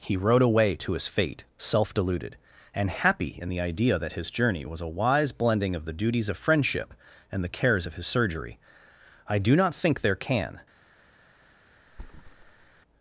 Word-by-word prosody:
He 100 - -2
rode 115 +7 +4
away 110 -6 +4
to - - -4
his - - +1
fate, - - -3
self 105 -2 +2
deluded, 90 -4 -3 0.4
and 100 -1 -1
happy - - +1
in 85 +1 -7
the 90 -1 -4
idea 90 +7 +1
that 80 +1 -6
his 85 0 -6
journey 110 - 0
was 80 +4 -9
a 85 - -6
wise 130 - +2
blending 105 -6 0
of 80 - -8
the 80 - -7
duties 110 +5 -1
of 95 - -5
friendship 155 -5 +1 0.4
and 95 -2 -4
the 90 - -5
cares 95 -2 +1
of 85 -2 -8
his 90 +1 -2
surgery. 85 - -1 0.7
I 105 - 0
do 115 +8 +4
not 185 -2 +3
think 155 -5 0
there 95 - +2
can - - -3
100 Hz, 170 wpm, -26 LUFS, 85-120 Hz, 0.7 s, rode